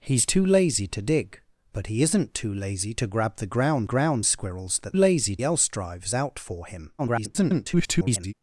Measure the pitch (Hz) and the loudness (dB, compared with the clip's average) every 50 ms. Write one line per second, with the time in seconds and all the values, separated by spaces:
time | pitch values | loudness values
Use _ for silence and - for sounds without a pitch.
0 | - - 135 120 - - - 190 190 185 196 190 185 165 123 - 98 90 - 110 | 0 2 2 2 2 4 2 2 4 6 6 6 4 4 0 -2 -4 -4 -6 -6
1 | 98 110 160 151 104 - - - _ _ _ _ _ _ - 110 90 85 110 113 | -2 0 0 0 0 -4 -14 -20 _ _ _ _ _ _ -10 -8 -6 -4 0 2
2 | 151 160 - 202 165 - _ - - 107 98 101 98 98 101 92 98 107 113 - | 2 4 4 2 0 0 _ -6 -6 -4 -4 -4 -6 -6 -6 -6 -6 -6 -4 -4
3 | 123 101 98 113 107 110 - - 110 92 - 120 131 147 156 131 107 - 120 131 | -4 -2 0 -2 -2 -2 -4 -6 -10 -4 -2 0 2 2 2 0 0 0 0 2
4 | 147 160 147 117 - - - - - 95 90 92 92 92 - - - 101 - 190 | 2 2 2 2 0 0 0 0 -4 -8 -6 -8 -6 -4 -6 -6 -4 -2 2 4
5 | 190 190 185 151 110 101 98 87 123 151 170 - - - - 107 92 87 85 87 | 4 6 4 2 0 -2 -2 -2 -2 0 2 2 0 0 0 -6 -6 -6 -8 -8
6 | 87 - 123 127 143 139 _ - - - 98 85 85 - - 87 78 78 _ - | -6 -4 -2 -2 -2 -4 _ -12 -10 -10 -10 -10 -8 -12 -12 -14 -14 -16 _ -6
7 | 143 120 120 113 107 110 - - 196 143 185 139 - - - 175 - - - 180 | -2 0 0 -2 -2 -4 0 2 2 4 2 0 0 2 2 2 2 4 2 2
8 | - 135 113 95 87 95 - _ | 4 2 0 0 -2 -8 -8 _